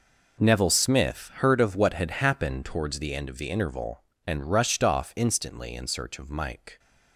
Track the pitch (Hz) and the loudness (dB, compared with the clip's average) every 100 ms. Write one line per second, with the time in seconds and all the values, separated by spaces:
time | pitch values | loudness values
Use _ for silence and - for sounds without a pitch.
0 | _ _ _ - 110 107 92 - - 131 | _ _ _ 2 4 6 4 4 4 4
1 | 69 - - - 135 127 110 95 101 82 | 2 -2 -14 0 2 4 2 4 2 2
2 | 85 - 135 139 73 65 - 85 76 71 | -4 0 0 0 -4 -4 -6 -4 -4 -4
3 | 73 69 67 65 69 101 82 62 57 57 | -4 -4 -8 -8 -4 -2 -2 -4 -8 -10
4 | _ _ - 76 69 104 120 - 113 67 | _ _ -6 -4 2 2 2 2 2 2
5 | 69 - 117 - 64 60 60 60 62 - | -2 -2 0 0 -4 -10 -10 -8 -8 -6
6 | 60 - 69 73 71 58 - - _ _ | -8 -10 -8 -6 -6 -8 -18 -20 _ _
7 | _ | _